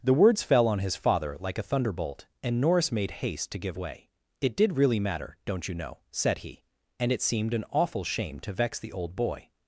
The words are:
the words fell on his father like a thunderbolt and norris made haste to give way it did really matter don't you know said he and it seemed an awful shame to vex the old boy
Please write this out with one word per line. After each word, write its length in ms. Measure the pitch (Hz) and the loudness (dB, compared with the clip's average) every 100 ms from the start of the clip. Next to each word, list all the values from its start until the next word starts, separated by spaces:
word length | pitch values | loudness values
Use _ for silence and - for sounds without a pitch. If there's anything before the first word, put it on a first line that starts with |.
the 100 | 131 | 4
words 260 | 135 208 214 | 6 6 6
fell 260 | - 127 117 | 4 4 6
on 120 | 101 | 2
his 160 | 95 | -2
father 420 | - 123 90 76 71 | 0 2 2 0 -6
like 200 | 95 95 | -6 -6
a 40 | |
thunderbolt 640 | - 135 117 82 78 69 - _ | -2 -2 -2 -2 -6 -6 -18 _
and 180 | 127 120 | -2 0
norris 320 | 147 180 165 | 2 2 2
made 200 | 110 98 | -2 -2
haste 400 | - 120 78 - | -4 -6 -4 -8
to 80 | 92 | -6
give 200 | 92 87 | -6 -6
way 320 | 85 - _ _ _ _ | -8 -8 _ _ _ _
it 140 | 131 113 | -2 2
did 200 | 214 139 | 2 4
really 240 | 139 110 | 4 4
matter 380 | 101 80 67 - | 0 -2 -6 -8
don't 220 | - 95 90 | -4 -4 -4
you 80 | |
know 240 | 85 71 - _ | -6 -8 -12 _
said 260 | - 123 95 | -2 -2 -2
he 240 | 78 - _ _ _ _ | -8 -16 _ _ _ _
and 100 | 123 | 0
it 100 | 120 | 0
seemed 320 | - 113 110 | 0 0 0
an 120 | 113 - | -2 -2
awful 320 | 147 175 101 | -2 -2 -2
shame 340 | 87 - 90 69 | -4 -4 -6 -6
to 120 | - | -8
vex 260 | 95 120 - | -2 -2 -4
the 140 | - | -10
old 240 | 95 85 92 | -6 -6 -2
boy 320 | 117 73 - _ | -2 -4 -12 _